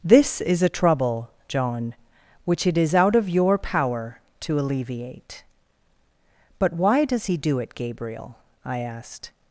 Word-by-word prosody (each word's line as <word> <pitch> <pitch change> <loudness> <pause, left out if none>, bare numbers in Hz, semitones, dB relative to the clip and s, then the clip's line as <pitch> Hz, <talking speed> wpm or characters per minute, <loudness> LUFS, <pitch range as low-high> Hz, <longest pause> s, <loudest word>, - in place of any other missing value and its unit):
This 250 +11 +7
is 180 +1 +1
a 180 - +5
trouble, 125 -11 +1 0.2
John, 120 -3 -3 0.5
which 175 +2 0
it 175 -2 +2
is 165 +1 +2
out 190 +5 +6
of 225 -4 +4
your 180 +3 +3
power 120 -10 -3 0.2
to 155 -3 -2
alleviate." 130 -3 -6 1.1
"But 185 -2 +2
why 200 - +3
does 250 -6 -2
he 185 - -1
do 150 -3 -1
it, 120 -2 -6
Gabriel?" 115 -1 -9 0.3
I 125 -1 -5
asked. 115 -1 -11
150 Hz, 145 wpm, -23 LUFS, 120-180 Hz, 1.1 s, This